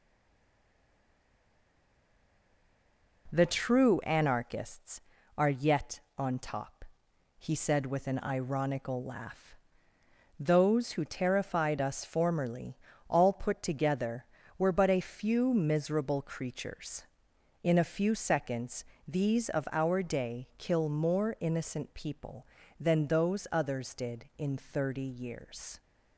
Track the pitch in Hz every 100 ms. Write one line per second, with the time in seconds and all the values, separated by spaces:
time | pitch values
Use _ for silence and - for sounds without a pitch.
0 | _ _ _ _ _ _ _ _ _ _
1 | _ _ _ _ _ _ _ _ _ _
2 | _ _ _ _ _ _ _ _ _ _
3 | _ _ - 151 170 - - 247 262 175
4 | - 160 151 123 - 110 107 - - -
5 | _ _ _ - 147 131 147 143 - -
6 | _ - 135 127 - 107 - _ - -
7 | _ _ _ _ - 156 - 147 131 135
8 | 135 131 - 131 127 135 135 135 - 127
9 | 127 123 117 - - - _ _ _ _
10 | _ _ _ - 143 175 190 233 240 -
11 | 151 - 185 196 190 170 156 143 139 -
12 | - 165 175 165 127 120 123 - - -
13 | - 170 185 190 - 202 - 135 151 135
14 | 120 117 - - - - 190 180 190 185
15 | - - 208 233 254 240 151 151 143 151
16 | 139 143 - - 127 - - - - -
17 | - _ _ _ _ _ 175 175 165 -
18 | 202 226 - 147 - 120 123 - - -
19 | - 170 208 233 220 160 139 156 160 185
20 | 175 147 120 120 127 - - 170 156 147
21 | 165 185 220 - 160 165 - - - -
22 | 156 - - 98 - - - _ 156 160
23 | 147 160 170 202 - 165 135 135 123 -
24 | 120 117 - - 143 135 - 147 135 131
25 | 135 123 123 113 - - - - _ _
26 | _